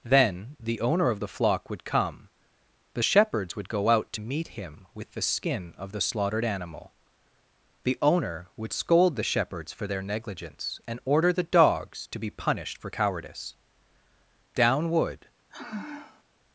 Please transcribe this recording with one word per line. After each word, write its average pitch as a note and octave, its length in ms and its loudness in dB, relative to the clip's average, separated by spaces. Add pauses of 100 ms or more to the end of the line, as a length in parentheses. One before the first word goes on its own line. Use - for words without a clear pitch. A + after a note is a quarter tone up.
Then A2+ 560 2
the A2+ 220 -2
owner C#3 300 2
of G2+ 80 -2
the G#2 80 -4
flock G#2 420 2
would G2+ 140 -8
come; F2 460 -2 (680)
the A#2 80 -2
shepherds A#2 560 2
would G2+ 100 -8
go G#2 220 0
out A2+ 240 4
to G#2+ 80 -8
meet C3 300 -6
him F2 460 -12
with G#2+ 180 -12
the G#2 100 -6
skin G2+ 560 -4
of G2 140 -8
the G#2 100 -4
slaughtered G#2+ 420 0
animal: F#2 480 -6 (920)
the B2+ 180 0
owner A#2 460 2 (100)
would A2 160 -6
scold E3+ 420 4
the G#2+ 80 -2
shepherds F#2 480 -4
for G#2 160 -8
their F#2+ 140 -2
negligence, G2+ 840 -8
and A#2 200 -8
order D#3+ 260 4
the E3+ 120 -2
dogs A#2 640 4
to - 100 -8
be G#2+ 120 -4
punished - 460 -4
for - 140 -10
cowardice. - 680 -4 (1040)
Down C3 340 4
would A#2+ 380 -2 (1300)